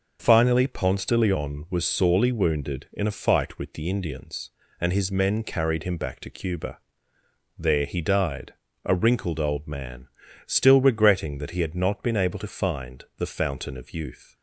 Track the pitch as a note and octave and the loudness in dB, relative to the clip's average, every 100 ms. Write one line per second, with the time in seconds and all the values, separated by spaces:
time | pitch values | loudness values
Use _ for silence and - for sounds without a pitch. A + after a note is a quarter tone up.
0 | _ _ - A2+ B2 B2 C3 - F#2+ G2 | _ _ 4 6 6 2 0 0 0 0
1 | - A#2 A2 D#2 C#2+ D2 D#2+ F2 - - | 0 2 2 2 -2 -6 -4 -4 -2 2
2 | F2+ F2+ B2 A#2+ F2 D2+ C#2 C2+ - - | 4 4 2 2 0 0 -4 -6 -8 -4
3 | G#2 - - E2+ C#2+ - D#2+ - D#2 G2+ | -4 -2 2 2 0 -8 -8 -4 -4 -2
4 | F2 C2 D#2 - - _ _ _ F2 F#2+ | -4 -8 -12 -14 -14 _ _ _ 0 0
5 | F#2+ F#2+ F#2+ G#2+ A2 - D#2+ D#2+ F2+ F2 | 0 0 2 0 -4 -2 0 0 -2 -4
6 | C2+ - C#2 - F#2 E2+ B1+ - _ _ | -4 -6 -14 -8 -6 -4 -6 -10 _ _
7 | _ _ _ _ _ - D#2+ D2 C#2+ F2 | _ _ _ _ _ -4 0 0 0 -2
8 | D#2+ G2 F2 C2+ - _ _ _ - F#2 | 0 0 0 -4 -12 _ _ _ -2 2
9 | F2+ A#2+ F2+ D#2 D2+ D2 D2 C#2+ B1+ B1 | 4 2 0 0 0 -2 -4 -8 -8 -12
10 | B1+ _ - - - - C3 C3+ C3 A2 | -16 _ -20 -20 -6 2 6 6 6 6
11 | G#2 F#2+ D2+ C#2+ D2 F2+ D#2+ F2 F#2 G#2 | 4 4 -2 -6 -4 -2 -2 0 0 0
12 | A#2+ A2 F#2 F#2 G2+ - G2 C#2+ B1+ B1+ | -2 0 0 -2 -10 -2 -2 -2 -8 -12
13 | - _ F2 - D2+ C2+ - C2 B1+ E2 | -20 _ -6 -2 -4 -2 -6 -10 -8 -6
14 | D2 - - _ | -6 -8 -20 _